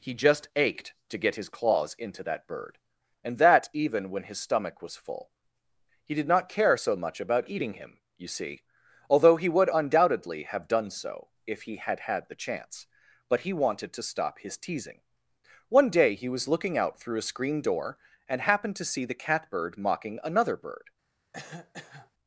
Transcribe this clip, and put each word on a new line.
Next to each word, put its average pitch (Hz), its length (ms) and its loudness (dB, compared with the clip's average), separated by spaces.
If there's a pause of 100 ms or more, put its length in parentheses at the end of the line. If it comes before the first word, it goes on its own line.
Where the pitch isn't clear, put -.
He 127 140 -8
just 143 400 4
ached 143 380 0 (160)
to 107 100 -8
get 101 160 2
his 101 160 -10
claws 92 480 0
into 98 260 -10
that - 240 -6
bird, 58 300 -12 (440)
and 120 140 -6
that 151 380 6
even 117 340 -2
when 95 160 -6
his 101 160 -10
stomach 104 400 -2
was 85 160 -14
full. - 340 -12 (720)
He - 120 -8
did 147 120 -2
not 175 220 2
care 190 300 2
so 110 200 0
much 85 240 -6
about 117 300 0
eating 139 240 -6
him, - 260 -18 (160)
you 87 120 -14
see, 71 340 -10 (480)
although 160 280 8
he 175 120 0
would 180 240 4
undoubtedly 135 680 2
have 92 240 -8
done 110 240 0
so - 380 -12 (180)
if 107 160 -8
he 107 140 -10
had - 240 -6
had 95 260 -4
the 90 80 -14
chance, - 500 -10 (420)
but 123 120 2
he 190 120 -6
wanted 113 420 -2
to 113 100 -8
stop - 340 -4
his - 180 -12
teasing. - 460 -10 (680)
One 254 220 6
day 151 240 6
he 123 140 -8
was 127 200 -4
looking 165 300 0
out 92 220 0
through 113 180 -4
a 104 120 -4
screen 147 300 -4
door 101 380 -2 (300)
and 127 140 -4
happened 208 340 0
to 170 100 -8
see - 180 -4
the 120 180 -8
Catbird 101 560 -4
mocking 101 460 -2
another 165 320 0
bird. - 360 -14 (1400)